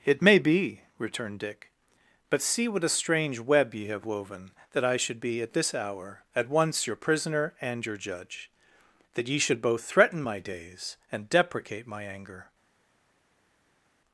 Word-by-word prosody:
"It 140 - +3
may 200 +1 +10
be," 175 +3 +2 0.2
returned 110 -2 -7
Dick. 105 +2 -10 0.6
"But - - +2
see 235 0 +2
what 195 -6 -2
a 165 - +2
strange 155 -8 +1
web 135 -1 +3
ye 105 -1 -7
have 105 -2 -6
woven, 100 -3 -8 0.2
that - - -1
I 125 0 +3
should 120 -1 -2
be, 120 0 -3
at 115 - -9
this 165 -1 +1
hour, 100 -1 -8
at 120 0 0
once 160 +1 +2
your - - -4
prisoner 155 0 0
and 120 -3 -4
your 105 -2 -6
judge; 90 -2 -10 0.6
that 120 - -3
ye 140 +3 0
should 145 -5 +2
both 115 -1 0
threaten 180 - +5
my 115 -7 -5
days 90 0 -10 0.2
and 105 -1 -8
deprecate 175 -11 +1
my 105 -3 -11
anger. 95 -2 -14
120 Hz, 165 wpm, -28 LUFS, 105-155 Hz, 0.6 s, may